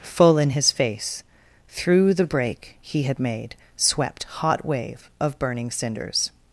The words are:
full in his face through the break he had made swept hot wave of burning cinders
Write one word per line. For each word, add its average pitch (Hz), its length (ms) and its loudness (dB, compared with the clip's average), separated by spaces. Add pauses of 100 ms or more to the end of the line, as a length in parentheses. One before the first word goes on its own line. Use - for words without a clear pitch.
full 165 360 6
in 147 140 4
his 135 220 0
face - 520 -4 (460)
through 190 440 2
the 180 120 2
break 127 560 -4
he 151 220 -4
had 131 160 -2
made 117 360 -4 (200)
swept - 500 -2
hot - 400 -2
wave - 440 -4 (100)
of 147 200 -4
burning 120 320 -4
cinders - 600 -4 (220)